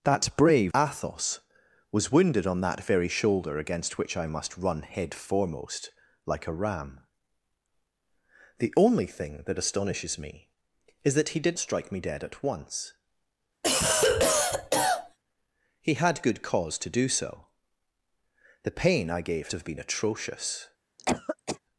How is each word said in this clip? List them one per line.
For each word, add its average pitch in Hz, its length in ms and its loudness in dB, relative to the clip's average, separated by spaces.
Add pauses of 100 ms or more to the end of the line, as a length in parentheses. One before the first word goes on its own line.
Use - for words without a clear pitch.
That - 320 4
brave 135 400 6
Athos - 640 -2 (500)
was 104 200 0
wounded 135 360 6
on 90 140 0
that 92 220 -2
very 90 260 2
shoulder 90 500 0
against 85 400 -4
which - 180 -4
I 82 100 -2
must 78 300 -8
run 87 240 -2
head 85 320 -6
foremost, - 760 -4 (340)
like 78 220 -4
a 85 60 -4
ram. 80 480 -6 (1600)
The 117 160 0
only 190 300 6
thing 73 400 -10
that 92 140 -2
astonishes 98 580 -2
me - 320 -14 (540)
is 139 120 4
that 151 140 2
he 165 100 -4
did 170 200 0
strike - 340 -4
me 95 80 -4
dead 78 240 -6
at - 180 -12
once. 104 520 -8 (2750)
He 156 140 0
had 156 280 2
good 110 200 0
cause 85 360 -2
to - 100 -8
do 123 180 2
so; - 420 -4 (1120)
the - 80 -2
pain 139 400 2
I 87 100 0
gave 82 300 -4
have - 140 -4
been 73 160 -8
atrocious. - 880 -4 (1120)